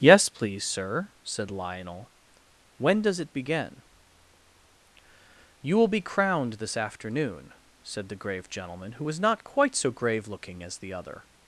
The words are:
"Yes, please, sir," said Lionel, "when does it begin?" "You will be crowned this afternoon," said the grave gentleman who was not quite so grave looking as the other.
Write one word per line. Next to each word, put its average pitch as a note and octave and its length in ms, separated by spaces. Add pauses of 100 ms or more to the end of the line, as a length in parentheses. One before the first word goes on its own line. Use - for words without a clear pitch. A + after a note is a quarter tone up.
"Yes, F3+ 260
please, G2+ 360
sir," A2 440 (140)
said G2+ 280
Lionel, F2+ 580 (720)
"when F#3+ 240
does G3 160
it - 140
begin?" C3+ 500 (1800)
"You E3 160
will A3+ 100
be G#3 140
crowned F3 520
this G#2+ 220
afternoon," A2 800 (300)
said G2+ 260
the G#2+ 60
grave F#2+ 340
gentleman F#2 440
who D3 120
was D#3 160
not G#3+ 240
quite C#4 320
so C3 160
grave A2+ 340
looking F#2 380
as F2 140
the F#2+ 160
other. F2 320 (220)